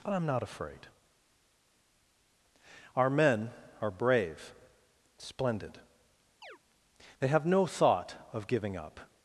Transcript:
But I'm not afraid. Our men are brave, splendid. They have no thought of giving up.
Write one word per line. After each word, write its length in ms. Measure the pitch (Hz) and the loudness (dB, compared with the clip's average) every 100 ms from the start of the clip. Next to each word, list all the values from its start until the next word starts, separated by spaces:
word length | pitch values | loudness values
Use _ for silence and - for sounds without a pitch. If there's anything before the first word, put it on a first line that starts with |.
But 100 | - | -2
I'm 140 | 190 | -2
not 180 | 160 127 | 0 0
afraid. 440 | 107 - 78 71 - _ _ _ _ _ _ _ _ _ _ _ _ _ _ _ _ _ - - - | -2 -8 -10 -10 -20 _ _ _ _ _ _ _ _ _ _ _ _ _ _ _ _ _ -20 -20 -6
Our 140 | - 131 | 0 2
men 420 | 143 151 110 113 - - - | 4 4 4 -2 -10 -20 -6
are 100 | 110 | -6
brave, 640 | 92 120 123 87 76 - - - _ _ _ _ _ | 0 2 4 2 -6 -18 -20 -20 _ _ _ _ _
splendid. 640 | - - 127 110 80 - - _ _ _ _ _ - - _ _ _ _ - - | -18 -4 -2 -2 -8 -18 -20 _ _ _ _ _ -20 -20 _ _ _ _ -20 -4
They 80 | 135 | 2
have 180 | 156 160 | 2 4
no 200 | 190 180 | 2 2
thought 500 | - 151 92 - - - | 4 4 4 -2 -16 -10
of 160 | 113 98 | -10 -2
giving 280 | 120 101 92 | -2 -2 -6
up. 240 | 78 - - _ | -10 -16 -20 _